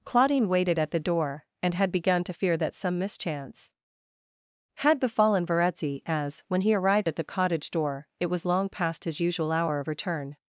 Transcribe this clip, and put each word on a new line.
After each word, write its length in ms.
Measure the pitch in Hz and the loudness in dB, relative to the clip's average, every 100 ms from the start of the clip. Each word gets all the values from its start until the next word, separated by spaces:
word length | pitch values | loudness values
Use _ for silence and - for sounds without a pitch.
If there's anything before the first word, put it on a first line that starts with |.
Claudine 440 | - 240 269 277 202 | 2 4 4 4 4
waited 320 | 180 180 160 | 2 2 2
at 120 | 156 | 2
the 80 | 165 | 0
door, 460 | 160 170 147 143 _ _ | 0 0 -2 -6 _ _
and 120 | 180 | -2
had 180 | 175 190 | 0 0
begun 320 | 175 180 180 | 2 2 0
to 100 | 175 | 0
fear 260 | 170 185 165 | -2 0 0
that 180 | 160 | -2
some 240 | - 185 180 | -2 -2 -2
mischance 720 | 196 - 175 147 135 - - _ _ _ _ _ _ _ _ _ _ - | -2 -4 -4 -6 -8 -12 -12 _ _ _ _ _ _ _ _ _ _ 0
had 220 | 294 302 | 2 2
befallen 440 | 240 - 214 196 | 0 2 4 4
Verezzi, 580 | 170 170 175 175 147 139 | 2 2 2 0 -4 -4
as, 380 | - 156 143 - _ | -2 -2 -2 -6 _
when 140 | 185 | 0
he 120 | 202 | 2
arrived 360 | 208 185 208 190 | 2 4 2 0
at 80 | |
the 80 | 151 | -2
cottage 480 | 156 - 185 165 - | -4 -2 0 0 -2
door, 360 | 165 151 139 - _ | -2 -2 -4 -10 _
it 60 | 180 | -2
was 180 | 180 | -2
long 240 | 180 180 196 | 0 0 -2
past 360 | - 165 165 | -2 -2 -2
his 140 | 170 160 | -6 -2
usual 320 | 175 170 156 | -2 0 0
hour 280 | 160 170 147 | 0 0 -2
of 100 | 143 | -4
return. 480 | 151 190 160 139 143 _ | -4 -4 -4 -6 -12 _